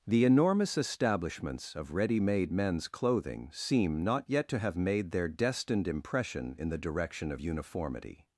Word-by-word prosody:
The 115 +4 +6
enormous 175 +10 +6
establishments 65 - -1
of 75 -1 -8
ready 110 +5 +2
made 100 -3 +1
men's 90 -3 0
clothing 115 - -1
seem 85 - +1
not 125 +7 +1
yet 145 +2 +1
to 130 - -2
have 100 -5 -3
made 95 -1 0
their 90 -2 0
destined 115 +1 0
impression 65 -5 -3
in 80 +2 -5
the 80 - -3
direction 80 -1 -4
of 70 0 -7
uniformity. 80 0 -6
95 Hz, 160 wpm, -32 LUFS, 80-120 Hz, -, The